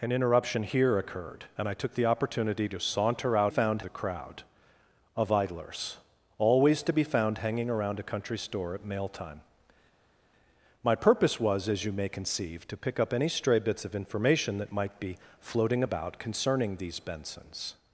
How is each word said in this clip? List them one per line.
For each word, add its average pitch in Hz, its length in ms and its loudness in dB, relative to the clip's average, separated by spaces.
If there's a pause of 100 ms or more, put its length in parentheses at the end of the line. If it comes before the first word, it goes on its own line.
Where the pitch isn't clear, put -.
An 120 100 -2
interruption 123 520 4
here 127 340 4
occurred, - 480 -6 (140)
and 104 100 -2
I 101 60 -2
took - 180 -4
the 117 140 2
opportunity 110 640 0
to 95 100 -8
saunter 117 580 0
out 104 160 4
found 107 360 0
the 92 140 -12
crowd - 480 -8 (760)
of 107 160 0
idlers 87 680 -2 (420)
always 131 420 6
to 165 120 0
be 151 100 2
found 110 360 0
hanging 117 300 -2
around 104 300 -2
a 101 40 -8
country 104 340 -6
store 90 360 -4
at 101 120 -10
mail 98 240 -4
time. 76 320 -12 (1400)
My 113 140 4
purpose 220 420 4
was, 101 300 2
as 101 160 0
you 107 80 -2
may 98 160 -4
conceive, 90 580 -8
to 104 100 -10
pick - 220 -4
up 117 140 2
any 135 160 0
stray 120 320 2
bits 104 240 -2
of 101 100 -8
information 104 640 0
that 101 140 -6
might 101 260 -4
be 92 180 -6 (220)
floating 120 460 0
about 87 360 -4
concerning 117 580 -2
these 87 220 -8
Bensons. - 760 -12 (200)